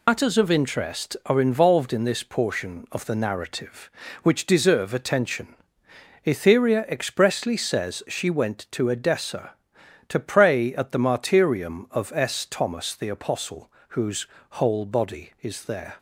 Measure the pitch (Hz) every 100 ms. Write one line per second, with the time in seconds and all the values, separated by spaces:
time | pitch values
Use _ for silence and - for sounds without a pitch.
0 | - 233 269 202 190 165 135 - 82 -
1 | - - - 135 131 123 175 170 127 117
2 | 120 117 - - 110 - 95 87 - -
3 | - 110 110 95 82 - - - - -
4 | - - 170 156 - 180 180 143 95 127
5 | - 135 117 - - - _ _ _ -
6 | - _ - - 196 240 240 220 - 147
7 | - - 190 - 233 233 - 120 90 -
8 | - - 180 156 110 104 - - 123 120
9 | 143 156 - 110 - _ _ _ - -
10 | _ 151 - 202 196 131 117 131 135 127
11 | 127 123 - 190 180 104 85 85 - 120
12 | 104 - 127 - - - 117 80 - -
13 | 107 101 - 131 - 80 - _ _ -
14 | 107 98 - - _ - 123 107 101 120
15 | 104 - - _ 117 - - 98 82 -